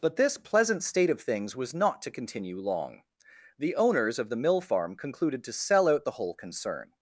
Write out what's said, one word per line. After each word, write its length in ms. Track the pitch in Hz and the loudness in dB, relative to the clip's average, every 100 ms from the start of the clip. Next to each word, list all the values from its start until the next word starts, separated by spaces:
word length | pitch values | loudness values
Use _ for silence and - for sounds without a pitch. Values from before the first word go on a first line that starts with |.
But 140 | 160 | 0
this 220 | 160 277 - | 2 2 0
pleasant 440 | - 208 226 190 | 2 2 4 0
state 300 | - 185 180 | 0 2 2
of 100 | 147 | 2
things 340 | - 107 101 | 0 -2 -2
was 200 | 123 123 | -6 -8
not 260 | 160 196 - | 0 0 0
to 100 | 135 | -10
continue 480 | - 117 117 92 90 | -8 -8 -8 -8 -4
long. 440 | 98 90 67 52 _ _ - - - _ | -2 -2 -4 -10 _ _ -20 -20 -20 _
The 180 | 151 - | -4 2
owners 420 | 233 165 110 120 | 2 4 2 -2
of 120 | 110 | -4
the 80 | 117 | 0
mill 240 | 151 185 | 2 2
farm 340 | 180 95 85 95 | 2 0 0 -8
concluded 480 | 143 - 160 131 | -10 -2 -2 -2
to 80 | - | -8
sell 380 | - - 196 180 | -8 2 4 6
out 160 | 147 | 2
the 80 | - | 0
whole 220 | - 92 | -4 -6
concern. 580 | - 90 80 107 76 55 _ | -6 -12 -8 -6 -6 -10 _